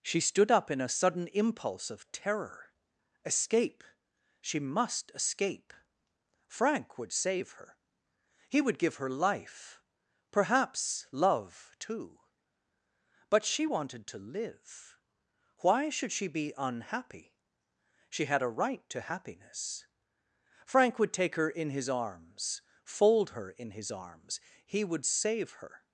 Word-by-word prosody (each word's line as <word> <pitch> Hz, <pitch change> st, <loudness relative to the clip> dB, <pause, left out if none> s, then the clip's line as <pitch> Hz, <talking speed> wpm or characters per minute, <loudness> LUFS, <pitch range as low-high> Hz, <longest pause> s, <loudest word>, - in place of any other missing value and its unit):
She 165 Hz, -, +1 dB
stood 205 Hz, +6 st, +5 dB
up 205 Hz, -8 st, +5 dB
in 135 Hz, -3 st, 0 dB
a 125 Hz, -, -2 dB
sudden 180 Hz, +3 st, +2 dB
impulse 215 Hz, +4 st, -1 dB
of -, -, -15 dB
terror. 210 Hz, -, -4 dB, 0.5 s
Escape! 230 Hz, +1 st, +2 dB, 0.6 s
She 155 Hz, -, -2 dB
must 145 Hz, -, -1 dB
escape! -, -, -1 dB, 0.7 s
Frank -, -, +1 dB
would -, -, -9 dB
save 185 Hz, 0 st, 0 dB
her. -, -, -21 dB, 0.7 s
He 290 Hz, -, +5 dB
would 230 Hz, -7 st, 0 dB
give 165 Hz, -, +2 dB
her 135 Hz, -1 st, -4 dB
life, 180 Hz, +10 st, -2 dB, 0.5 s
perhaps 220 Hz, +6 st, +2 dB
love, -, -, +1 dB
too. 225 Hz, 0 st, -8 dB, 1.1 s
But 215 Hz, +1 st, +5 dB
she 300 Hz, +8 st, +2 dB
wanted 130 Hz, -, -3 dB
to -, -, -9 dB
live. 125 Hz, -, -10 dB, 0.6 s
Why 230 Hz, -, +4 dB
should 260 Hz, -6 st, -2 dB
she 200 Hz, -, -1 dB
be 150 Hz, -4 st, -4 dB
unhappy? 135 Hz, -, -6 dB, 0.7 s
She 160 Hz, -, -1 dB
had 140 Hz, -2 st, +2 dB
a 125 Hz, -, +2 dB
right 230 Hz, -, -2 dB
to -, -, -6 dB
happiness. -, -, -7 dB, 0.8 s
Frank 255 Hz, -2 st, +5 dB
would 210 Hz, -3 st, +3 dB
take 180 Hz, -2 st, +1 dB
her 160 Hz, -1 st, +3 dB
in 160 Hz, -2 st, -4 dB
his 135 Hz, -1 st, -3 dB
arms, 100 Hz, -10 st, -4 dB, 0.2 s
fold 210 Hz, -2 st, +5 dB
her 105 Hz, -6 st, -10 dB
in 115 Hz, +2 st, -13 dB
his 105 Hz, -1 st, -7 dB
arms. 85 Hz, -3 st, -8 dB, 0.2 s
He 205 Hz, +1 st, -1 dB
would 165 Hz, -8 st, -3 dB
save 220 Hz, -, +2 dB
her. -, -, -17 dB
180 Hz, 130 wpm, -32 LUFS, 130-220 Hz, 1.1 s, stood